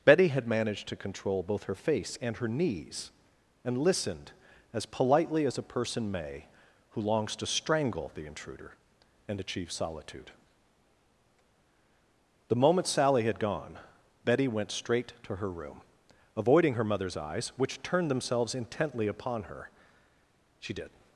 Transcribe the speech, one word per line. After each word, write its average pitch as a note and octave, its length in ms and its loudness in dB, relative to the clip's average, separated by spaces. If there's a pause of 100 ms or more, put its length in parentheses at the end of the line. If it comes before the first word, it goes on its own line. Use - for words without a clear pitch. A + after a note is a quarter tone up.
Betty D#3+ 260 10
had C3 180 0
managed A2 400 2
to - 80 -6
control F#2+ 480 -2
both G2 200 -2
her G2 120 -4
face A#2 460 -2
and A#2 160 -4
her A#2+ 100 -2
knees, A2+ 640 -2 (520)
and B2 140 -2
listened G#2+ 540 0 (420)
as A2+ 140 -4
politely D3+ 580 2
as B2 120 0
a A#2 60 -6
person A#2 480 -4
may D2+ 360 -8 (440)
who A#2+ 100 -6
longs G#2+ 340 0
to - 100 -6
strangle G#2+ 720 -2
the D#2 100 -10
intruder - 500 -14 (520)
and G2+ 120 -6
achieve F#2+ 320 -6
solitude. - 600 -8 (2250)
The B2 80 2
moment D#3 320 6
Sally C#3 360 4
had A2 160 0
gone D#2+ 400 -4 (440)
Betty B2 240 4
went G#2+ 220 -2
straight - 440 -2 (100)
to G2+ 140 -6
her G2 120 -4
room, D2 320 -10 (560)
avoiding C3 380 6
her A#2 80 0
mother's F#2+ 340 0
eyes, D#2+ 400 -6
which - 240 -2
turned F3 300 0
themselves A#2+ 420 0
intently B2+ 540 -2
upon G#2+ 360 -4
her. D2+ 280 -14 (880)
She - 160 -8
did E2 260 -12 (140)